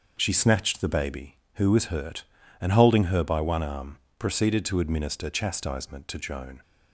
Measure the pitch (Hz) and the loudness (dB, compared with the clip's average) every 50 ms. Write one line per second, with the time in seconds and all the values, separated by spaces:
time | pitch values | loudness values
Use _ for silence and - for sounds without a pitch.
0 | _ _ _ - - - 95 - - 113 110 101 - - - - - 85 80 80 | _ _ _ -4 -2 0 0 2 4 4 4 4 2 -4 -4 -2 -2 -2 0 0
1 | 71 71 67 65 69 76 _ _ _ _ _ - 101 98 104 113 - - 87 76 | -2 -2 -6 -10 -14 -14 _ _ _ _ _ 0 2 4 4 2 2 0 -4 -6
2 | 69 80 80 - - _ _ _ _ - - _ 90 90 95 117 120 120 113 107 | -6 -6 -12 -14 -16 _ _ _ _ -20 -14 _ -4 2 6 8 8 8 8 4
3 | 101 85 95 90 80 80 80 78 78 80 85 82 80 73 71 69 67 69 71 _ | 4 4 2 0 2 2 0 0 0 0 -2 -2 -2 -4 -6 -8 -10 -12 -16 _
4 | _ _ _ _ - 98 - - 110 107 104 107 87 - 95 90 85 78 80 78 | _ _ _ _ -6 -6 -2 0 0 2 0 0 -2 0 0 0 0 0 -2 -2
5 | 73 71 - - - 76 - - 110 98 - - - 76 65 67 - - - 69 | -2 -4 -6 -8 -8 -8 -6 -4 -4 -4 -6 -4 -6 -6 -6 -6 -8 -10 -14 -14
6 | 73 - - 71 - - 73 67 65 65 65 65 _ _ _ _ _ _ | -12 -12 -12 -10 -10 -8 -10 -10 -10 -12 -16 -20 _ _ _ _ _ _